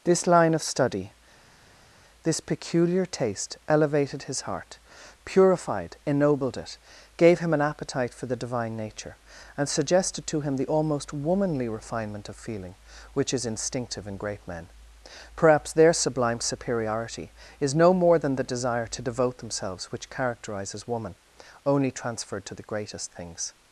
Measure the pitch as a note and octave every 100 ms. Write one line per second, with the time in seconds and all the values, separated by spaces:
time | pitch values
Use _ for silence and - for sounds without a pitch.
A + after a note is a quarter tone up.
0 | F3 F3 - F3 E3 D#3+ - - B2 G2+
1 | F#2+ _ _ - - - - - - -
2 | _ _ E3 D3+ - D#3 - E3+ E3+ F3+
3 | F3+ - A#2+ F#2+ - - - D3+ D3+ D3
4 | C#3+ C#3 - C3 - F2 - - _ -
5 | - - - F#3+ F#3+ F3+ - G#2 E2+ -
6 | - C#3+ D3 C#3+ C3 G#2+ E2 - - -
7 | - - E3+ E3+ E3+ D3+ D3 - - C#3
8 | A#2+ - B2 B2 B2 B2 A2+ A2 G#2+ -
9 | - - - - - - C#3+ - C#3 F3+
10 | F#3 - - D#3 C#3+ C3+ - D#3 D#3 D3
11 | - D3 D3 F#3+ G3 C#3+ A#2+ G#2+ - A#2
12 | G#2+ G#2 G#2 G2+ - G#2+ F2+ F#2 - -
13 | - - C3 C3 A#2 A2 - C3+ A#2+ -
14 | G2 G2 G#2 G#2 - F2 E2+ - - -
15 | - - - - D#3+ D3+ - D#3+ D#3+ E3
16 | D3 B2+ A#2+ A#2 - C3 - A#2 A2 A2
17 | A#2 - - - - - C#3+ D3 E3+ F#3
18 | F3 E3 D3 C3 B2+ B2 B2+ A#2+ A2+ -
19 | B2 A#2 B2+ - A2+ - G2+ F#2 - G2+
20 | - - B2+ A#2 - G2+ G2 G#2 - A#2
21 | G2+ F2 _ _ - - C#3+ C#3 C3 -
22 | B2 A2+ - G#2 - G2+ - G#2+ G#2+ F2
23 | - - F2 F2 - _ _